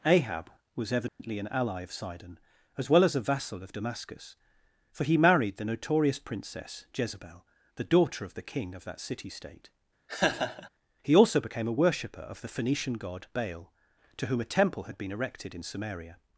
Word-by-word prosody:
Ahab 155 - +4 0.3
was 115 -2 -4
evidently 120 -3 -3
an 100 0 -5
ally 115 -7 -2
of 90 - -14
Sidon 90 -1 -10 0.4
as 135 0 -4
well 170 +5 +9
as 180 -5 +4
a 140 - +1
vassal 135 -6 -2
of 95 - -15
Damascus, 115 +3 -8 0.6
for - - -3
he 160 +3 +4
married 155 - +6
the 105 - -6
notorious 140 +5 +1
princess 115 -7 -10
Jezebel, - - -6 0.3
the - - -4
daughter 170 -1 +4
of - - -15
the - - -9
king 90 - -7
of 95 - -14
that - - -10
city - - -7
State. - - -14 1.3
He 145 - +4
also 205 -9 +9
became 115 0 -5
a 115 +6 0
worshipper 170 -1 +2
of - - -13
the - - -9
Phoenician 130 0 -1
god 90 -4 -9
Baal, 90 -8 -6 0.4
to - - -4
whom 130 -1 0
a 115 - -5
temple 195 -2 +3
had - - -12
been 100 -3 -7
erected 105 -3 -6
in 85 -1 -11
Samaria. 90 -3 -8
115 Hz, 180 wpm, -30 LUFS, 95-145 Hz, 1.3 s, well